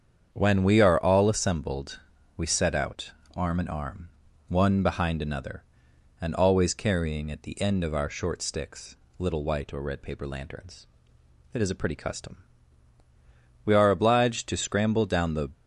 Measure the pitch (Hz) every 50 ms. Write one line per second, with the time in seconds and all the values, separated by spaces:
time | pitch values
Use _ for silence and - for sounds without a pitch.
0 | _ _ _ _ _ _ _ - 101 101 101 95 95 98 104 110 107 92 82 -
1 | - 92 95 98 101 107 107 - - 104 87 76 - - 67 69 69 - - -
2 | - _ _ _ _ _ _ - 82 - - - - - 76 73 67 - - -
3 | - - - _ _ - - 90 90 85 82 90 87 - - 76 71 67 - -
4 | 85 - _ _ _ - _ _ _ - 87 90 98 98 98 98 92 87 - -
5 | 87 85 82 78 76 73 73 67 67 - - - _ _ _ _ _ _ _ _
6 | _ _ _ _ 82 82 - - 92 95 95 95 90 87 - - - 110 98 87
7 | 82 78 76 76 76 76 73 73 - - - - 98 101 101 92 85 80 76 73
8 | 73 73 - - - 87 - - - - - - - - - - - - - _
9 | _ _ _ - 90 90 80 76 73 78 76 73 69 - - 71 69 71 69 67
10 | - - 71 - - 69 69 67 69 - - - - 90 - - - _ _ _
11 | _ _ _ _ _ _ _ _ _ _ - 120 107 90 92 - - 90 76 -
12 | - - - - - - - - _ _ _ _ _ _ _ _ _ _ _ _
13 | _ _ _ _ _ - _ _ _ _ _ _ _ 107 104 104 104 101 98 82
14 | 104 110 120 120 123 123 117 - - - - 87 - - - 101 107 110 107 110
15 | 110 90 92 87 85 85 78 78 73 69 - _ _